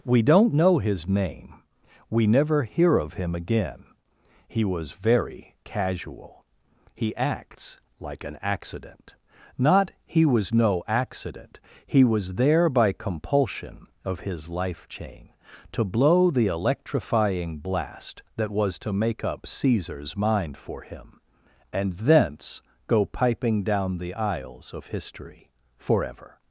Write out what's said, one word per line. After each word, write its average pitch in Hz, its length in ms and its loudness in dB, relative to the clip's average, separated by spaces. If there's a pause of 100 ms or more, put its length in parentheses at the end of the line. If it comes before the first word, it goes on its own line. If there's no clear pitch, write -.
We 120 200 4
don't 165 320 6
know 165 240 6
his 95 280 0
name, 95 540 -2 (480)
we 113 160 2
never 147 380 4
hear 160 340 2
of 78 180 -2
him 87 200 -2
again; 87 500 -2 (600)
he 113 180 -2
was 82 280 -2
very 98 600 -2 (100)
casual; 90 800 -6 (520)
he 107 200 -4
acts - 640 -8 (200)
like 73 240 -10
an 76 180 -10
accident; - 720 -8 (460)
not 185 320 2 (160)
he 165 180 4
was 117 260 2
no 110 360 4
accident, - 720 -6 (260)
he 135 180 6
was 107 300 2
there 151 340 2
by 117 260 4
compulsion 80 960 -4 (140)
of 92 180 -4
HIS 82 280 -8
life 87 400 -4
chain, 58 440 -16 (380)
to 117 120 -2
blow 147 480 2
the 123 160 2
electrifying 95 1120 -2
blast 85 640 -6 (140)
that 110 120 -2
was 101 300 -2
to 110 120 -4
make 107 320 -2
up 85 220 -6
Caesar's 82 720 -2
mind 98 400 0
for 71 240 -12
him, - 400 -16 (500)
and 98 260 -2
thence 110 680 2 (240)
go 107 180 4
piping 113 560 0
down 95 380 0
the 90 160 -6
aisles 73 580 -6
of 80 140 -10
history - 640 -12 (260)
forever. - 640 -2 (100)